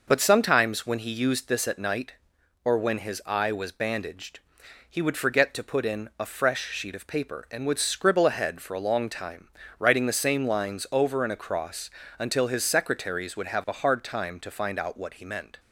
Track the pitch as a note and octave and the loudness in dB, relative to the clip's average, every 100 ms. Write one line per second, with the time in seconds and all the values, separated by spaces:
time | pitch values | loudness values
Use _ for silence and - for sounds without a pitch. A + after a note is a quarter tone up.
0 | - C3+ - G#3+ A3 B2 A2+ G#2+ - A#2 | 4 2 8 6 8 4 4 0 -2 -2
1 | A2+ A2+ B2+ B2+ - A#2+ - G2 G2+ G#2 | -2 0 2 2 0 0 0 -2 -2 -2
2 | B2+ - _ _ _ _ A#2+ A#2 A2+ A2 | -6 -16 _ _ _ _ 2 2 2 -2
3 | G2+ F#2+ - G2+ G#2+ G#2 F#2+ - A2 A2+ | -4 -8 -2 0 0 0 -6 -4 -2 -2
4 | F2 F2+ - - _ _ - - _ - | -6 -10 -16 -16 _ _ -20 -20 _ 0
5 | D#3 - C3 B2+ C#3 - - C#3 A#2 G#2+ | 0 2 2 4 4 0 -2 -2 -2 -4
6 | G#2+ - - - C3 B2+ - - G2+ F#2+ | -8 -8 -10 2 2 2 -6 -8 -8 -10
7 | - D3+ C#3 C#2+ - A#2+ C3+ C#3+ - - | -6 -4 -4 -10 -10 -4 -2 0 -2 2
8 | F#3+ F3+ E3 A#2 F2+ E2+ - F#2+ G2+ A#2+ | 4 6 4 4 -2 -4 -8 -4 0 0
9 | A#2 - F2 E2+ - - - - A#2 B2+ | 0 -6 -10 -10 -20 -20 -20 2 4 4
10 | B2 - C#3 C#3 C3 G#2+ G2+ G2 - C3+ | 2 0 0 0 2 0 -2 -6 -2 2
11 | C#3 C3+ A#2+ G2+ - F2+ E2 - - - | 2 0 -2 -4 -4 -4 -4 -10 -12 -16
12 | - - A#2 C#3 B2 B2 - D#3+ - C3 | -20 -8 -2 0 0 0 2 0 0 -4
13 | G2 F2+ F2+ - F#2+ A2 G2 G2 C#3+ B2+ | -2 -4 -6 -8 -4 -4 -4 -2 2 2
14 | - A#2+ F2 F2 G2+ - G#2 F#2+ E2+ - | -2 -6 -6 -8 -12 -6 -4 -2 -4 -6
15 | F2+ - F2+ G2+ C#2 - _ | -10 -10 -10 -10 -10 -20 _